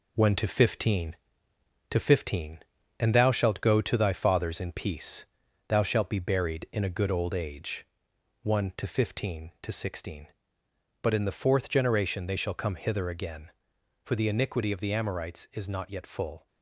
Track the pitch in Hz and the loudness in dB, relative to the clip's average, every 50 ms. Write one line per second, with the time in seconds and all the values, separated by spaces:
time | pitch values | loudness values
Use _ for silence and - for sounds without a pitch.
0 | _ _ _ 110 110 104 101 - - 95 - - 127 110 - _ - 113 104 90 | _ _ _ 4 4 4 4 2 0 -2 4 4 4 4 4 _ -2 0 0 0
1 | 85 80 - _ _ _ _ _ _ _ _ _ _ _ _ _ _ _ - 117 | -2 -6 -10 _ _ _ _ _ _ _ _ _ _ _ _ _ _ _ -2 -2
2 | - - 143 - - - - 87 80 76 80 78 - _ _ _ _ _ _ _ | 6 6 4 4 4 -2 -4 -4 -4 -6 -12 -16 -18 _ _ _ _ _ _ _
3 | 113 113 107 120 123 131 127 - - 113 101 - - 113 107 107 101 - - 107 | 0 4 6 6 6 6 4 4 2 2 2 4 4 4 4 4 4 2 2 2
4 | 107 101 95 - - 101 95 87 85 85 82 - 92 87 - - - 107 85 78 | 2 2 2 2 2 4 4 4 2 -2 -4 -4 -6 -6 -6 -4 -4 -4 -4 -4
5 | - - - - - _ _ _ _ _ _ _ _ _ 110 104 101 - - 117 | -4 -4 -4 -6 -6 _ _ _ _ _ _ _ _ _ 2 2 2 2 0 0
6 | 104 - 107 95 90 - 98 92 90 82 80 80 - _ - 110 101 95 87 - | 0 0 -2 -4 -2 0 0 0 0 -2 -4 -6 -10 _ -4 -2 -2 -2 0 0
7 | 101 92 95 87 87 87 95 90 82 73 73 71 - - - - - _ _ _ | 0 0 2 0 0 0 -2 -2 -4 -4 -8 -10 -10 -10 -10 -10 -14 _ _ _
8 | _ _ _ _ _ _ _ _ _ 107 107 104 101 92 - - - 95 - - | _ _ _ _ _ _ _ _ _ 0 0 0 0 -2 -4 -6 -6 -2 0 0
9 | 117 - - - - 98 85 80 80 85 _ _ - - 101 - - - - - | 0 0 -2 -6 -6 -6 -6 -8 -10 -14 _ _ -6 -4 -2 -2 -2 -2 -6 -6
10 | - 95 78 73 71 - _ _ _ _ _ _ _ _ _ _ _ _ _ _ | -8 -8 -12 -12 -16 -20 _ _ _ _ _ _ _ _ _ _ _ _ _ _
11 | - 117 107 107 104 101 - - - 135 131 135 - - - 135 127 123 113 104 | 0 0 2 2 0 -2 -4 0 2 2 2 2 2 0 0 2 2 2 2 2
12 | 101 - - 98 90 87 98 92 - 104 90 - - 107 92 - - 113 104 104 | 0 -2 -4 -4 -4 -4 -4 -2 -2 -4 -6 -2 -4 -4 -4 -2 -4 -2 -2 -2
13 | 90 87 87 82 90 85 80 76 76 78 _ _ _ _ _ _ _ _ _ _ | -2 -4 -4 -6 -8 -8 -8 -12 -16 -18 _ _ _ _ _ _ _ _ _ _
14 | _ - 127 104 110 107 104 113 131 - - 123 104 107 101 92 104 101 101 113 | _ -6 -2 -2 0 0 0 0 -2 0 -2 -2 -2 -2 -2 -2 -2 -2 -2 -2
15 | 110 107 92 87 80 85 - - - _ - 113 98 104 98 95 92 - 98 90 | -2 -2 -4 -4 -6 -6 -6 -8 -8 _ -6 -6 -6 -4 -4 -6 -6 -6 -10 -10
16 | - - - - 95 78 73 80 _ _ _ _ | -10 -10 -6 -6 -6 -6 -6 -12 _ _ _ _